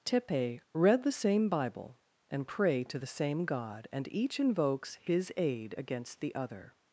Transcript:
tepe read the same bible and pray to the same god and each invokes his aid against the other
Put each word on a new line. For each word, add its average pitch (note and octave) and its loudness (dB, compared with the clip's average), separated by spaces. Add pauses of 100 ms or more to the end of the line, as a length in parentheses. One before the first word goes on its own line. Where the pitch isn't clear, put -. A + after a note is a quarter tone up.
tepe C3 0 (120)
read G3+ 6
the C#4+ 2
same G#3+ 4
bible C3 -2 (320)
and C#3 -4
pray D3+ 2
to B2+ -8
the C3 -6
same D3+ -2
god A#2 -4
and C3+ -6
each B3+ -2
invokes E3+ 0
his F3+ -2
aid A#2+ -2
against B2 -8
the D3 -6
other B2 -8 (180)